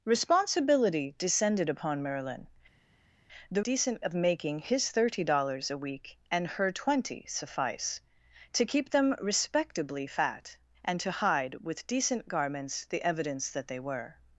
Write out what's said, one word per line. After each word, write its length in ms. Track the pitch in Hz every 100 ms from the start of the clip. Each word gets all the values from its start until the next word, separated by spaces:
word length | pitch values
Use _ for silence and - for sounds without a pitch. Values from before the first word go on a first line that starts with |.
Responsibility 1080 | - 233 - 349 403 359 277 285 220 160 139 -
descended 500 | 185 - 208 202 156
upon 320 | - 156 143
Merlin, 460 | 143 139 131 123 - - - _ _ _ _ _ _ - -
the 140 | 196
decent 440 | 208 262 - 226
of 120 | 185
making 460 | 175 175 170 151 151
his 300 | - 262 -
thirty 360 | 226 233 220
dollars 440 | 165 147 139 135 -
a 80 | 139
week 400 | 139 135 - - _
and 160 | 175 175
her 240 | - 190
twenty 540 | 185 - 285 - - -
suffice 720 | - 147 - 127 - - - _ _ _ - -
to 100 | 254
keep 280 | 240 294 277
them 220 | 285 269 -
respectably 880 | 196 202 - 302 320 - 143 139 139
fat 480 | - 143 110 - - _ _
and 160 | - 180
to 100 | 190
hide 440 | - 202 151 131
with 300 | - 165 160
decent 440 | - 254 254 151 -
garments 560 | 170 143 143 139 -
the 180 | - 170
evidence 480 | 175 160 151 135 -
that 160 | 143 131
they 140 | 127
were. 340 | 135 131 120 - -